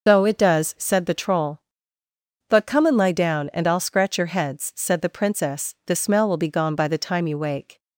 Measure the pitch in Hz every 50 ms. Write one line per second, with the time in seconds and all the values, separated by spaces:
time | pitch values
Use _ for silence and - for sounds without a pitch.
0 | _ 214 208 196 196 214 208 - 208 185 165 156 156 - - _ - - 202 185
1 | 175 - 170 - - - 190 170 151 147 147 - _ _ _ _ _ _ _ _
2 | _ _ _ _ _ _ _ _ _ _ 151 160 - - - 294 311 330 277 220
3 | 190 185 170 175 175 165 156 151 143 - - 170 165 170 170 180 - - - 196
4 | 190 190 - - 175 165 175 190 156 139 135 - - - _ - - - 180 165
5 | - 175 - - 208 202 208 - 165 143 139 151 - - - _ _ - 180 -
6 | - - 202 208 220 208 180 156 165 156 - 170 160 156 156 147 156 151 160 151
7 | - - 180 175 175 160 151 147 156 147 143 135 - - - _ _ _ _